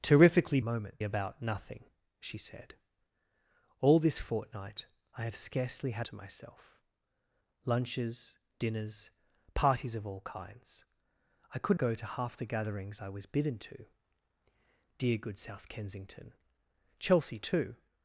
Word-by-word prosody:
"Terrifically 160 -1 +9
moment 115 -3 -4
about 105 -1 -3
nothing," 110 -4 -5 0.4
she - - -7
said. - - -8 1.1
"All 150 +5 +9
this 160 -3 +5
fortnight 110 -1 -6 0.3
I 115 - -5
have 115 - -5
scarcely 130 +1 +2
had 115 0 -4
to 105 - -7
myself. 100 -2 -12 0.8
Lunches, 120 -1 -1 0.2
dinners, 110 -2 -4 0.4
parties 130 -4 +3
of 110 -2 -6
all 95 -1 -8
kinds; - - -9 0.7
I - - -5
could 205 - +3
go 120 -5 +2
to 110 0 -8
half 120 0 -5
the 125 - -5
gatherings 105 -2 -4
I 95 - -8
was 100 0 -10
bidden 145 0 -1
to. - - -11 1.1
Dear 120 -3 +3
good 105 -2 -9
South - - -6
Kensington! 100 -2 -9 0.6
Chelsea 155 -11 +4
too!" - - 0
115 Hz, 125 wpm, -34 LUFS, 105-125 Hz, 1.1 s, Terrifically